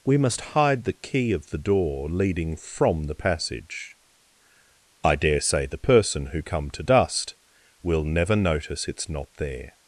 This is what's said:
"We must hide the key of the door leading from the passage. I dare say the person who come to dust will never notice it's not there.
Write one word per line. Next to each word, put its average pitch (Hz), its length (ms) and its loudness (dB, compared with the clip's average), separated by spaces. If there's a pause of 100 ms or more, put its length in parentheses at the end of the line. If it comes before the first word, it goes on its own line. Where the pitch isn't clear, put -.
"We 135 140 4
must 131 240 2
hide 143 420 2
the - 100 0
key 123 380 -2
of 85 200 -2
the - 60 -4
door 76 520 0
leading 85 480 0
from 92 460 0
the 76 120 -6
passage. - 840 -4 (1040)
I 78 120 6
dare 76 260 2
say 71 240 0
the - 120 -10
person 98 500 2
who 78 140 -4
come 76 300 -6
to - 120 -12
dust 104 540 2 (480)
will 80 200 2
never 85 320 2
notice 82 520 0
it's - 220 -8
not 73 260 -8
there. 69 380 -8 (160)